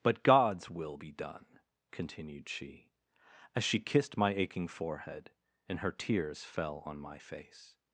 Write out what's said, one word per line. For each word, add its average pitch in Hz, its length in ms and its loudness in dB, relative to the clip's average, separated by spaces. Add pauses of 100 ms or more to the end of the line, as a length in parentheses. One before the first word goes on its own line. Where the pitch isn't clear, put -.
But 117 200 2
God's 120 460 6
will 80 280 -6
be 76 160 -12
done," 78 340 -10 (460)
continued 76 580 -8
she, - 420 -12 (640)
as 120 100 0
she 110 140 2
kissed - 380 2
my 104 160 4
aching 92 360 -2
forehead, 78 640 -8 (360)
and 90 140 -4
her 95 120 0
tears 80 520 -2
fell 76 400 -6
on 76 140 -8
my 73 200 -12
face. - 600 -18 (160)